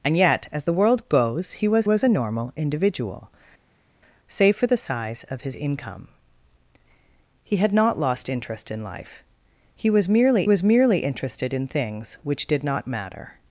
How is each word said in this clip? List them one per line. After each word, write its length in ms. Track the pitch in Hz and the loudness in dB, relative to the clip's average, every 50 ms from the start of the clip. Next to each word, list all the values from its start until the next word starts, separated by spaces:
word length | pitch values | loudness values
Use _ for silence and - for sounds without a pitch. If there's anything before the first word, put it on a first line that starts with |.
| - | 0
And 140 | 143 160 | 0 2
yet, 300 | 170 185 160 127 - - - | 4 4 4 4 2 -2 -6
as 120 | - 151 - | -6 -4 -2
the 100 | - 170 | 0 2
world 340 | 175 202 226 247 226 - _ | 2 4 4 2 2 0 _
goes, 440 | - 135 120 117 117 156 185 - - | 4 4 4 2 0 -2 -2 -4 -2
he 140 | - 208 | 0 0
was 200 | 208 214 226 | 2 2 2
was 220 | 214 214 214 208 | 2 2 2 2
a 60 | - | 4
normal 440 | 254 220 143 120 107 110 113 117 123 - | 2 2 2 0 -2 -2 -4 -4 -6 -6
individual, 760 | - 156 147 143 151 185 202 - - 120 98 92 - - - _ _ _ _ _ _ _ _ _ _ _ _ _ _ _ _ _ _ _ | -4 -2 -2 0 0 0 0 0 -2 -6 -6 -6 -10 -16 -20 _ _ _ _ _ _ _ _ _ _ _ _ _ _ _ _ _ _ _
save 280 | _ - - 196 196 208 | _ 0 4 4 4 4
for 120 | - 247 | 2 0
the 100 | 233 254 | 0 0
size 480 | 233 - - 131 117 113 110 117 - - - | 0 0 -2 -4 -4 -4 -6 -6 -8 -8 -8
of 120 | 135 123 | -10 -8
his 140 | - 139 123 | -6 -8 -6
income. 520 | - 147 143 143 139 - 107 92 90 82 - _ _ _ _ _ _ _ _ _ _ _ _ _ _ _ _ _ _ _ _ _ _ _ _ _ _ | -4 -4 -4 -4 -4 -6 -12 -14 -14 -16 -20 _ _ _ _ _ _ _ _ _ _ _ _ _ _ _ _ _ _ _ _ _ _ _ _ _ _
He 140 | _ - 208 | _ -4 0
had 160 | 175 196 214 196 | 0 0 2 2
not 240 | 220 220 226 - | 2 2 2 0
lost 320 | 131 156 131 123 - - - | 0 -2 -2 -2 -2 -4 -4
interest 400 | 135 123 - - 113 - - - | -4 -6 -6 -6 -8 -8 -6 -8
in 140 | 110 110 110 | -8 -8 -8
life; 400 | 98 87 - - - - - _ _ _ _ _ _ _ _ _ _ _ | -10 -12 -12 -14 -16 -20 -20 _ _ _ _ _ _ _ _ _ _ _
he 160 | - - 220 | -4 -2 2
was 180 | 208 208 190 | 2 2 2
merely 360 | 175 208 226 247 262 262 214 - | 4 4 4 4 4 4 2 4
was 180 | 208 208 180 | 4 2 4
merely 360 | 175 208 226 240 262 254 202 165 | 4 4 4 6 6 4 2 2
interested 560 | - 143 131 - - 123 - - 131 123 131 | 0 -2 -4 -4 -6 -6 -4 -4 -4 -2 -2
in 140 | 131 135 135 | -4 -4 -2
things 500 | - 151 123 107 107 107 113 - - - | -4 -4 -4 -4 -6 -8 -8 -8 -8 -8
which 240 | - 143 147 - - | -4 -4 -2 -2 0
did 160 | - 151 135 | -2 -2 -2
not 240 | 139 147 139 127 - | 0 -2 -4 -4 -4
matter. 500 | 131 127 110 98 92 - 80 - - - _ _ _ | -6 -6 -6 -6 -8 -12 -14 -16 -18 -20 _ _ _